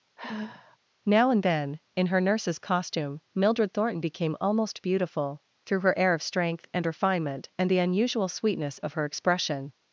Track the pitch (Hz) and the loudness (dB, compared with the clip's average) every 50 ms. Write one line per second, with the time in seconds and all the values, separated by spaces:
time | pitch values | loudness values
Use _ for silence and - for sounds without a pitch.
0 | _ _ _ - - - 220 214 214 220 - - - - _ _ _ _ _ _ | _ _ _ -16 -12 -10 -8 -8 -8 -10 -12 -20 -20 -20 _ _ _ _ _ _
1 | _ 202 208 214 240 262 254 208 180 185 165 151 143 139 147 160 _ _ _ 185 | _ 4 4 4 6 4 4 2 2 2 0 0 -2 -4 -8 -10 _ _ _ -2
2 | 185 175 190 185 185 190 214 220 - 180 160 - - - 185 180 175 - - 170 | 0 2 2 2 2 2 0 0 -2 -4 -6 -6 -2 -2 -2 -2 -2 -2 -4 -4
3 | 147 143 139 156 _ _ _ 190 196 214 233 233 220 190 - 208 214 233 190 170 | -4 -4 -6 -10 _ _ _ 2 2 2 4 2 0 0 0 -2 -2 -2 -2 -2
4 | 156 160 - - 175 156 156 - 185 196 214 220 220 202 - - - 180 185 190 | -4 -4 -4 -2 -2 -2 -2 0 0 0 2 0 0 -2 -6 -6 -2 -2 0 0
5 | 180 - - 160 143 139 143 147 _ _ _ _ _ - 202 190 180 190 - - | 0 -2 -2 -4 -4 -4 -4 -10 _ _ _ _ _ -2 -2 2 2 2 4 4
6 | 185 185 170 156 - - - 185 175 170 170 165 - _ - 180 170 165 160 - | 4 4 4 2 -2 -2 -2 0 0 0 -2 -4 -8 _ -4 -2 -2 -2 -2 0
7 | - 190 190 175 156 147 139 139 - - _ - 185 180 185 180 175 180 180 196 | 0 0 2 0 -2 -2 -4 -6 -10 -12 _ -2 2 2 4 2 2 2 2 2
8 | 233 247 - 233 196 175 - - - 220 185 156 151 143 - - - 156 - 165 | 0 0 0 -2 -2 -2 -4 -2 -2 0 0 0 -4 -4 -6 -6 -8 -6 -4 -2
9 | 151 143 - - - 180 175 180 - - 151 135 135 143 _ _ _ _ | -4 -4 -4 -2 0 0 0 2 0 -4 -4 -4 -6 -10 _ _ _ _